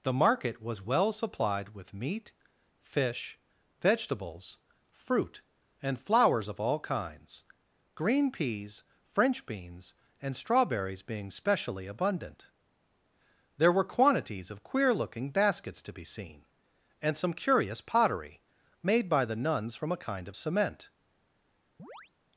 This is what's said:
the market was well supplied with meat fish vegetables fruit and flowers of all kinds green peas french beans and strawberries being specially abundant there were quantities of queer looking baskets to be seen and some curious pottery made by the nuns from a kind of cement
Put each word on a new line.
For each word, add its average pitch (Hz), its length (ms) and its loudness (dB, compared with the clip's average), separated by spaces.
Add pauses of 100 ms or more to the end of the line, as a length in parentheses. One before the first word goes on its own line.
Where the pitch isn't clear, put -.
the 131 100 2
market 147 480 2
was 107 240 -6
well 160 260 2
supplied 104 640 -2
with 95 180 -14
meat 135 400 -6 (460)
fish - 600 -2 (400)
vegetables 98 800 -2 (320)
fruit - 540 -4 (380)
and 135 180 -4
flowers 180 480 4
of 101 120 -8
all 123 200 0
kinds 85 640 -6 (500)
green 185 380 2
peas 104 520 -4 (200)
french - 420 0
beans 90 480 -10 (260)
and 135 160 -4
strawberries 117 680 0
being 104 260 -6
specially 98 560 -2
abundant 117 640 -4 (1080)
there 165 140 8
were 190 260 0
quantities 139 520 2
of 101 140 -12
queer 269 300 2
looking 127 360 -2
baskets 190 540 0
to 95 100 -10
be 85 100 -14
seen 80 420 -10 (540)
and 151 180 0
some 175 160 -2
curious 160 480 0
pottery 107 600 0 (400)
made 208 260 2
by 143 180 4
the 110 100 -2
nuns 117 400 -2
from 156 180 -6
a 185 140 -6
kind 95 240 -6
of 95 80 -12
cement 160 560 -2 (1500)